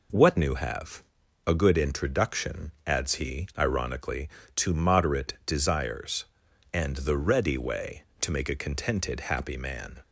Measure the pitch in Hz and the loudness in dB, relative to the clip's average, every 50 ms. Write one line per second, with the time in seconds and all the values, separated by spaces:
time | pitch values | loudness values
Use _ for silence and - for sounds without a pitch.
0 | _ _ - 101 143 180 175 - 76 67 65 - - 60 - - - - - - | _ _ 6 8 8 8 8 6 2 2 0 -2 -4 -4 -6 -8 -10 -12 -16 -18
1 | - _ _ _ _ _ _ _ _ - 82 78 80 80 85 80 76 71 69 - | -18 _ _ _ _ _ _ _ _ 0 2 6 6 6 6 6 2 0 0 -2
2 | - 71 67 - 110 - - - - - 58 - - 78 - _ _ - 71 65 | -4 -2 0 0 0 0 -2 -6 -6 -4 -6 -8 -10 -12 -12 _ _ -2 -2 0
3 | 69 69 - - 76 65 65 71 90 - - - 73 65 67 62 62 60 64 64 | 0 -2 -2 -2 -4 -6 -4 -6 -8 -8 -2 -2 0 0 0 0 -2 -4 -6 -6
4 | - - 62 65 71 - - - - - _ - - 95 85 78 85 90 92 92 | -6 -6 -6 -6 -8 -10 -12 -20 -20 -8 _ -2 0 0 2 2 4 6 6 6
5 | 82 78 71 67 67 - - - _ - 80 71 71 92 80 78 67 58 55 - | 6 4 0 0 -2 -6 -12 -10 _ -4 -2 0 2 2 2 0 -2 -4 -6 -8
6 | - - - - - _ _ _ _ _ _ _ _ - - 87 78 71 69 69 | -8 -6 -6 -6 -6 _ _ _ _ _ _ _ _ -6 -4 -4 -2 -2 -4 -2
7 | 67 76 73 71 73 95 127 131 104 80 67 62 58 58 55 50 - - - - | 0 0 0 2 2 2 2 4 2 0 -2 -2 -2 -4 -4 -4 -6 -8 -10 -14
8 | _ _ _ _ - - 78 69 67 71 69 - - 73 69 - - - 113 95 | _ _ _ _ -4 -2 -2 -2 -2 -2 -4 -4 -4 -6 -6 -2 -2 -2 -2 -2
9 | - - - 67 - - 76 60 64 - 65 64 65 67 65 60 - - - - | -2 -4 -6 -6 -4 -4 -4 -4 -2 -6 -8 -6 -6 -8 -8 -8 -10 -12 -16 -20
10 | - _ | -20 _